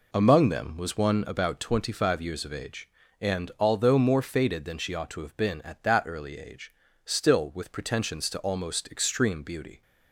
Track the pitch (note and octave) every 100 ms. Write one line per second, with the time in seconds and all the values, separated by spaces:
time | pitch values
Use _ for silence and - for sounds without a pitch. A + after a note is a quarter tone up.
0 | _ G2+ G#2+ D#3 C3 C2+ C#2+ D#2+ F2+ -
1 | G#2+ G#2 - G2+ F2 - - A2+ A2 G#2+
2 | G2 F2 E2+ D#2 D2 C#2+ - - - _
3 | _ _ G#2 F#2 F2+ - G#2+ G#2+ A#2+ C3+
4 | B2+ C3+ - C3 B2+ E2+ D2 E2 - E2+
5 | E2 - D#2 - G#2+ D#2+ E2+ F2 G#2+ A2+
6 | - E2 D2 C#2 - - - _ _ _
7 | - - D#3+ A2+ D2 D#2+ - - - A2+
8 | G#2+ D#2 - - G2 F#2 E2+ - - -
9 | - - A#2+ E2 D2+ E2 D2 - _ _
10 | _